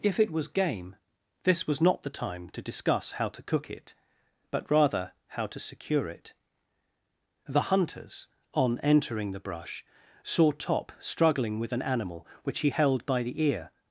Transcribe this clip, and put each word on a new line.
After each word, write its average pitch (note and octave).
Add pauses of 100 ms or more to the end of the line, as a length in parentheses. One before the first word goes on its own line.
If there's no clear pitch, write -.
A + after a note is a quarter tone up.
If G3+
it G#3
was D#3
game, G#2+ (480)
this F3+
was D3
not F3
the -
time F2+
to -
discuss -
how A2+
to -
cook -
it, - (560)
but -
rather C#3 (180)
how A2
to G#2
secure -
it. - (1120)
The C3+
hunters, - (260)
on B2
entering C3
the G2
brush, - (380)
saw D#3
Top -
struggling B2
with A2+
an B2
animal F#2+ (180)
which -
he D3+
held C3+
by B2+
the C#3
ear. G2 (200)